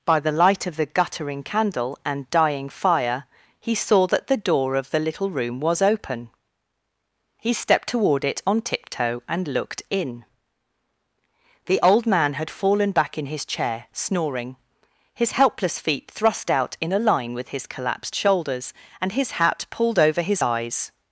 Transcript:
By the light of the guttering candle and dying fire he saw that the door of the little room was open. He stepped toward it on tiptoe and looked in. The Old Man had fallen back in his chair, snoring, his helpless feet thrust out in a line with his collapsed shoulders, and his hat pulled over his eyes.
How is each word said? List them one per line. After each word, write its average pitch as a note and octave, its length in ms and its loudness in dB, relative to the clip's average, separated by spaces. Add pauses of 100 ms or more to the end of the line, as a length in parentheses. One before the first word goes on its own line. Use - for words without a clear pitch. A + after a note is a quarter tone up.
By D#3+ 160 4
the D3 120 0
light F3 340 4
of D#3+ 120 -6
the D#3 100 0
guttering C#3+ 560 -2
candle E3+ 600 -2
and C#3 280 -4
dying D3 380 2
fire C#3 580 0 (320)
he A3+ 160 -2
saw F#3+ 320 4
that - 220 0
the C4+ 100 2
door C3+ 380 0
of C3+ 140 -2
the D#3 100 0
little D#3+ 300 -2
room B2+ 300 -4
was E3 220 0
open. C3+ 480 0 (1120)
He A#3 100 0
stepped - 380 0
toward E3 340 2
it - 220 -4
on A3 160 2
tiptoe - 640 -4
and E3+ 200 -4
looked B2+ 420 -4
in. C3 340 -4 (1400)
The F#3 160 2
Old G#3+ 240 6
Man D#3+ 280 2
had D#3 160 -6
fallen G3+ 420 0
back D#3 260 0
in D3 80 -4
his D3 180 -6
chair, A#2+ 480 -4
snoring, C3 640 -4 (580)
his A#3+ 180 -2
helpless A3 480 2
feet - 300 -4
thrust - 400 -2
out C3+ 300 0
in E3 140 -2
a G3+ 60 2
line C#3+ 340 0
with B2 160 -8
his C3+ 160 -6
collapsed - 500 -6
shoulders, D#3 560 0 (300)
and F#3+ 100 -2
his B3+ 200 -2
hat - 380 0
pulled A#3 300 0
over D#3 220 4
his F#3 200 0
eyes. A#2 520 -2 (200)